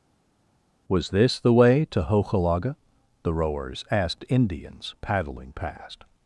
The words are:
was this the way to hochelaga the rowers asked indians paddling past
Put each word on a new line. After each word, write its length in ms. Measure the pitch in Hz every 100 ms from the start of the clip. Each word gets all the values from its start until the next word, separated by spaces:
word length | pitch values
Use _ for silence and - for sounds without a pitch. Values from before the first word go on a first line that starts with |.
| _ _ _ _ _ _ _ _ _
was 200 | 92 -
this 320 | 95 120 -
the 120 | 123
way 300 | 120 120 131 156
to 180 | 110
hochelaga 720 | 80 104 95 98 87 87 87 151 _ _ _ _
the 100 | 87
rowers 500 | 80 80 73 65 - -
asked 320 | 107 87 - -
indians 680 | 127 113 87 73 - - -
paddling 500 | - 101 76 64 65
past 540 | - 76 - - - - _